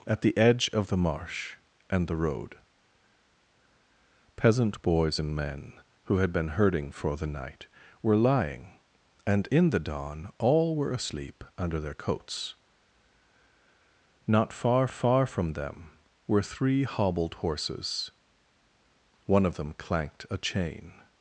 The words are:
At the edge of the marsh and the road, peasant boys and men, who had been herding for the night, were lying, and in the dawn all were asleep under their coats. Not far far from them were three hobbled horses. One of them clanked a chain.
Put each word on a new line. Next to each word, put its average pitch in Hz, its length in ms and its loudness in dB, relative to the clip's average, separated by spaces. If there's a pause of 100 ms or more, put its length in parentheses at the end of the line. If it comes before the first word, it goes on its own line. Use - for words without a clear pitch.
At 110 140 0
the 165 140 2
edge 120 340 6
of 104 180 0
the 98 100 0
marsh 82 600 -2 (300)
and 90 200 0
the 82 80 -2
road, 76 420 -4 (1800)
peasant 113 460 2
boys 80 400 2
and 76 160 -2
men, 71 460 -8 (240)
who 98 140 2
had 92 120 2
been 82 180 0
herding 80 440 2
for 73 240 -4
the 80 100 -4
night, 69 400 -10 (340)
were 110 140 4
lying, 110 640 0 (480)
and 101 220 2
in 165 220 4
the 98 100 2
dawn 76 480 -8 (100)
all 160 380 2
were 143 160 -2
asleep - 500 -8 (140)
under 82 240 -2
their 73 140 -8
coats. - 600 -6 (1700)
Not 110 280 2
far 123 400 2
far 127 340 2
from 82 300 -2
them 78 420 -10 (300)
were 101 160 4
three 135 400 0
hobbled 87 520 0
horses. - 760 -6 (1120)
One 98 200 4
of 87 120 -2
them 76 160 -6
clanked - 560 -6
a 101 80 -4
chain. 87 560 -6 (280)